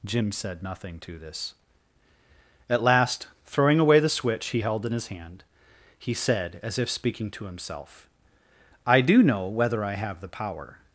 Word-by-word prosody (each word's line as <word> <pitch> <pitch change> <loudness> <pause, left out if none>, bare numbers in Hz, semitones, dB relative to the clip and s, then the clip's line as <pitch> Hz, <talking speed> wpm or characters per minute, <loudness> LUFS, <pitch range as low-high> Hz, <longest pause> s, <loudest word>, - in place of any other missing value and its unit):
'Jim 105 0 -2
said 95 -4 -7
nothing 95 -2 -11
to 85 0 -14
this. 80 -1 -9 1.2
At 120 -1 +2
last, 125 0 +3 0.2
throwing 145 +2 +3
away 150 -1 +8
the 155 +1 +1
switch 125 -7 -2
he 120 - -2
held 110 0 -3
in 115 - -4
his 115 -2 -4
hand, 90 -1 -15 0.5
he 120 - -5
said, 95 -9 -2
as 115 +2 -6
if 125 - -1
speaking 115 -3 -3
to 105 - -12
himself, 90 -2 -12 0.8
"I 125 +2 +7
do 215 - +7
know 95 - +2
whether 115 +1 -1
I 100 0 -4
have 100 -4 -7
the - - -13
power." - - -10
110 Hz, 170 wpm, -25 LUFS, 95-125 Hz, 1.2 s, away